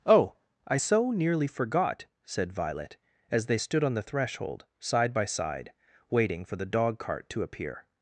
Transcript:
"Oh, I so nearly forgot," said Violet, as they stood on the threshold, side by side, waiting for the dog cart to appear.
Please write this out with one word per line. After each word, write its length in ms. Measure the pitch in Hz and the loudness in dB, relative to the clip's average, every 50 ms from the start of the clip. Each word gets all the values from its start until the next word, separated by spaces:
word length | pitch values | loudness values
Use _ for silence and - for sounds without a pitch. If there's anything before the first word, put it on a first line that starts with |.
| _ | _
"Oh, 320 | - 220 190 110 101 - _ _ _ _ _ _ | 8 8 8 8 4 -4 _ _ _ _ _ _
I 120 | - 135 | -2 -2
so 340 | 139 - - 208 220 240 254 | -2 2 2 4 4 4 2
nearly 380 | 240 190 160 165 170 160 147 143 | 0 0 2 2 2 2 0 -2
forgot," 560 | - - 127 113 - 175 - - - - - _ _ _ _ | -2 -4 -2 0 0 0 0 0 -2 -6 -12 _ _ _ _
said 280 | - - - 92 90 | -6 -2 -2 -2 -2
Violet, 440 | 95 92 85 78 73 76 73 - - _ _ _ _ _ _ _ | -2 -4 -4 -4 -4 -6 -10 -12 -14 _ _ _ _ _ _ _
as 140 | 120 117 110 | -2 -2 0
they 120 | 120 120 | 0 -2
stood 260 | 107 - - - 156 | -2 0 0 0 0
on 120 | 151 135 120 | 2 2 0
the 80 | 107 | -2
threshold, 640 | 104 - - 139 131 113 - - - - 69 - - _ _ | -4 -2 -2 -2 -2 -2 -4 -8 -8 -8 -8 -10 -14 _ _
side 360 | _ - - - 120 120 123 123 | _ -6 0 2 2 2 2 2
by 100 | 113 104 | 0 -2
side, 480 | - - - 87 78 73 67 60 - _ _ _ _ _ _ _ _ | -2 -2 -4 -4 -4 -4 -8 -10 -14 _ _ _ _ _ _ _ _
waiting 340 | 123 120 113 104 87 82 | 2 2 2 2 0 -6
for 140 | 90 - 107 | -6 -8 -6
the 100 | 90 95 | -6 -4
dog 320 | 95 107 113 113 117 113 | -2 0 2 2 2 0
cart 320 | - - - 78 67 - _ | -4 -6 -6 -6 -6 -6 _
to 140 | - 113 92 | -4 -4 -4
appear. 420 | - - - 85 73 60 - - _ _ _ | -4 -6 -8 -8 -8 -8 -10 -16 _ _ _